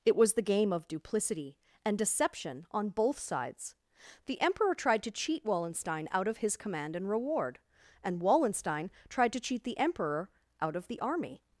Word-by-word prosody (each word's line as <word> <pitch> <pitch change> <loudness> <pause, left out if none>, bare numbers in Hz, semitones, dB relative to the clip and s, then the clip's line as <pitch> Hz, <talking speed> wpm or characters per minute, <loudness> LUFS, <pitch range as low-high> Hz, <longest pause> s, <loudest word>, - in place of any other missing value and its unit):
It 445 -2 +7
was 225 - +8
the 230 - +2
game 205 -2 +3
of 170 -1 -3
duplicity 160 - -3 0.3
and 210 -1 +2
deception 215 - +1
on 210 0 -1
both 220 +8 +1
sides. - - -5 0.5
The 265 - -5
Emperor 385 +2 +4
tried 230 -9 +3
to 230 - -4
cheat 315 +6 -2
Wallenstein 170 -5 -1
out 190 +2 +1
of 220 0 -1
his 215 -2 +1
command 160 -6 -5
and 185 +2 -4
reward, 260 +9 -1 0.4
and 180 -3 -2
Wallenstein 195 - +3 0.2
tried 245 -3 +3
to 255 - -2
cheat 245 -1 -3
the 240 - -5
Emperor 185 - 0 0.3
out 155 +2 -1
of 180 +1 -5
the 235 - -7
army. 335 0 -3
215 Hz, 175 wpm, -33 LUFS, 175-245 Hz, 0.5 s, was